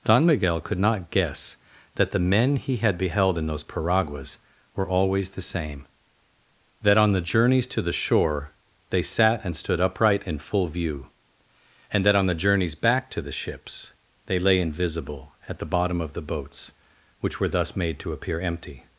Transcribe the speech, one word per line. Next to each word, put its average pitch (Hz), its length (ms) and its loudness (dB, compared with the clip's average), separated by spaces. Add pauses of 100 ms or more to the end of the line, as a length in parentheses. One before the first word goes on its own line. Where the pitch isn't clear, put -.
Don 123 220 6
Miguel 92 360 2
could 92 180 -4
not 101 320 0
guess 82 460 -2 (360)
that 98 180 0
the 98 80 0
men 104 360 2
he 131 240 -4
had 101 180 0
beheld 92 420 0
in 80 100 -2
those 76 160 -4
piraguas 78 720 -2 (360)
were 98 140 -2
always 95 440 0
the 92 100 -8
same; 76 460 -6 (920)
that 104 160 6
on 107 160 6
the 95 80 4
journeys 120 460 2
to - 160 -4
the 85 100 0
shore 78 640 0 (380)
they 92 100 2
sat 113 420 2
and 87 140 -4
stood 87 240 0
upright 101 420 2
in 80 140 -4
full 92 300 -2
view; 76 400 -4 (840)
and 98 140 0
that 101 100 4
on 98 120 4
the 82 140 0
journeys 95 340 2
back 123 340 0
to - 100 -6
the 71 140 -8
ships, - 580 -10 (340)
they 92 140 -2
lay 95 200 4
invisible 78 760 -4 (160)
at 95 100 -8
the 78 100 -6
bottom 87 300 0
of 78 140 -4
the 85 80 -6
boats, 73 500 -8 (480)
which - 220 -2
were 92 80 0
thus 87 260 0
made 82 240 -2
to 82 140 -6
appear 82 260 -6
empty. 85 460 -6 (120)